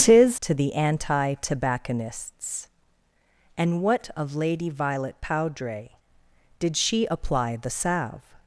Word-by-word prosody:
'Tis 240 +1 +10
to 165 - +1
the 140 -1 0
Anti 150 -2 +1
tobacconists. 125 -5 -4 0.9
And 170 +1 +1
what 230 +4 +2
of 150 -2 -5
Lady 165 +2 -1
Violet 140 -2 -3
Powdray 130 -9 -4 0.7
did 170 -3 0
she 225 +7 +4
apply 125 -8 -1
the 115 +2 -7
salve? 175 +7 -3
150 Hz, 115 wpm, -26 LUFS, 135-170 Hz, 0.9 s, Tis